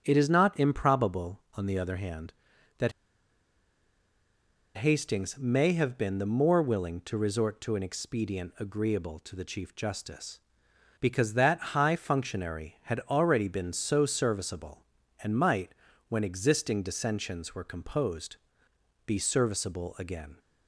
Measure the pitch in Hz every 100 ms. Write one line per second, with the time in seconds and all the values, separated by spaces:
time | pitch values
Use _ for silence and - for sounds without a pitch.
0 | - 143 143 170 196 - 143 139 143 135
1 | 107 90 87 98 _ - 98 92 90 92
2 | 98 80 80 _ _ _ _ _ 120 -
3 | _ _ _ _ _ _ _ _ _ _
4 | _ _ _ _ _ _ _ - 151 151
5 | - 101 95 - 123 127 165 170 143 123
6 | 101 95 101 120 151 175 143 107 87 85
7 | - 110 104 104 110 104 - 104 95 -
8 | - 117 104 95 87 - 104 104 110 104
9 | 85 78 - 92 92 - 92 - 107 95
10 | - 71 - - _ _ _ _ _ _
11 | 127 127 110 110 135 165 - 147 147 170
12 | - 139 127 98 87 78 78 _ - 113
13 | - 139 170 131 101 95 90 - - 147
14 | 143 - 123 101 - 85 78 - _ _
15 | _ _ 107 110 180 107 87 _ _ _
16 | _ 110 101 92 113 156 - 104 92 -
17 | 117 107 - 87 82 95 - 87 - 151
18 | 123 80 - - _ _ _ _ _ _
19 | - 101 - 135 120 98 101 87 87 -
20 | 90 85 76 76 _ _